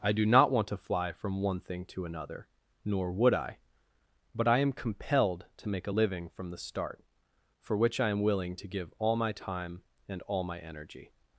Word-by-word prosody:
I 105 - +3
do 105 +1 +2
not 130 +5 +8
want 110 -6 +2
to 105 - -3
fly 90 -1 -2
from 95 +3 -5
one 95 -2 0
thing 90 0 -8
to 95 -1 -7
another, 85 -2 -9 0.4
nor 95 -3 -1
would 120 +7 +5
I, - - -2 0.8
but 115 - 0
I 120 +2 +7
am 140 0 +3
compelled 110 -5 0
to - - -7
make 95 -1 -4
a - - -1
living 100 -5 +1
from 90 0 -9
the 90 - -9
start - - -6 0.6
for 105 - +1
which 115 +2 +3
I 115 -5 +3
am 100 0 0
willing 95 -4 +1
to 100 +2 -11
give 90 -4 -6
all 110 +1 +2
my 115 -2 +1
time 90 -2 -7 0.3
and 95 -2 -7
all 95 -1 -2
my 85 -1 -6
energy. 80 -2 -13
100 Hz, 205 wpm, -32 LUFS, 90-110 Hz, 0.8 s, not